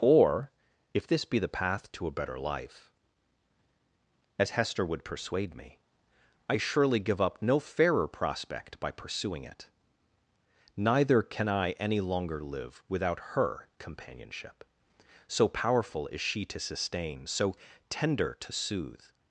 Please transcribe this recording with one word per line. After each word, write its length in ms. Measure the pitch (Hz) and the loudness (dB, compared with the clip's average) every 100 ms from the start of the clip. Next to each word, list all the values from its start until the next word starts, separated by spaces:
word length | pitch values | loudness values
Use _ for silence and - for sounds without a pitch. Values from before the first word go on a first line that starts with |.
Or, 500 | 117 151 85 80 139 _ _ _ _ | 8 8 8 4 -4 _ _ _ _
if 100 | 104 | -4
this 200 | - 160 | 0 -2
be 120 | - 120 | 2 0
the 100 | 92 | 0
path 440 | - 92 98 - | -2 -2 -2 -6
to 140 | - 85 | -6 -6
a 40 | |
better 280 | 73 69 65 | -4 -6 -4
life, 520 | 71 71 64 - - _ _ _ _ _ _ _ _ _ _ _ _ _ _ - | -4 -4 -8 -16 -20 _ _ _ _ _ _ _ _ _ _ _ _ _ _ 0
as 120 | 101 | 0
Hester 320 | - 113 - | 2 -2 -2
would 200 | 87 80 | -2 -2
persuade 500 | - 85 - 92 98 | -6 -10 -4 -4 -4
me, 240 | 62 58 - _ _ _ _ _ _ - | -10 -18 -20 _ _ _ _ _ _ -2
I 80 | 110 | -2
surely 420 | - 147 139 117 | 0 2 4 2
give 220 | 98 95 | 2 2
up 160 | 92 - | 0 0
no 200 | 107 143 | 2 2
fairer 480 | - - 170 139 78 | 0 2 4 4 0
prospect 720 | - 80 - - 64 - - | -2 -2 -2 -8 -10 -10 -8
by 100 | 78 | -8
pursuing 540 | - - - 110 78 | -8 -10 -6 -6 -6
it! 260 | 65 - - _ _ _ _ _ _ _ _ _ _ | -10 -16 -20 _ _ _ _ _ _ _ _ _ _
Neither 460 | - 104 135 139 123 | 0 2 4 6 6
can 260 | - - 107 | 4 -2 0
I 240 | 101 90 | 2 0
any 280 | - 107 107 | 0 0 0
longer 420 | 92 90 87 78 | 2 0 -2 -4
live 380 | 73 69 62 - _ | -6 -6 -8 -14 _
without 300 | 92 90 85 - - | 0 0 -2 -4 0
her 300 | 90 - - _ | 0 -2 -14 _
companionship; 880 | - - - 62 57 - - _ - _ _ _ _ - _ | -12 -12 -14 -16 -14 -14 -14 _ -20 _ _ _ _ -20 _
so 200 | - 110 | 2 2
powerful 600 | - 113 123 104 - 69 | 4 2 2 2 -6 -6
is 120 | 73 | -4
she 260 | - 107 | -4 -4
to 140 | 92 - | -6 -6
sustain, 680 | - 73 - 90 82 69 69 | -8 -6 -4 -4 -4 -6 -8
so 260 | - 101 - - - _ | -2 -2 -2 -18 -20 _
tender 480 | - 151 131 87 - | -2 0 2 0 -2
to 120 | - | -10
soothe! 520 | - - 98 69 55 - _ _ | -8 -4 -4 -6 -10 -20 _ _